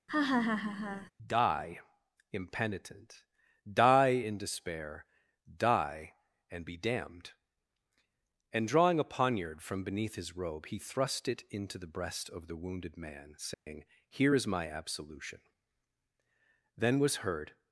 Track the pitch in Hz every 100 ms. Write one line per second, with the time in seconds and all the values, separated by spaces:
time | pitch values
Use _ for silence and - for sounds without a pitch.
0 | - 302 277 254 226 214 214 202 208 196
1 | 196 _ 110 117 113 73 82 87 - _
2 | _ _ _ 101 90 - 110 92 - -
3 | - - _ _ _ _ 107 101 120 135
4 | 135 127 107 104 101 - 90 80 76 78
5 | - _ _ _ - 82 110 113 76 76
6 | 80 _ _ _ _ 90 85 87 113 120
7 | 76 87 - - _ _ _ _ _ _
8 | _ _ _ _ _ 113 110 151 180 170
9 | 139 - 127 113 82 80 - 95 95 101
10 | 110 - 85 87 87 78 - 101 - -
11 | 131 - - 120 - 104 101 95 85 90
12 | 90 - - 90 82 82 90 92 85 82
13 | 78 71 73 76 - - - 76 - _
14 | _ - 139 139 110 92 80 78 - -
15 | 76 76 - - _ _ _ _ _ _
16 | _ _ _ _ _ _ _ - 113 135
17 | 143 - 95 80 76 _ _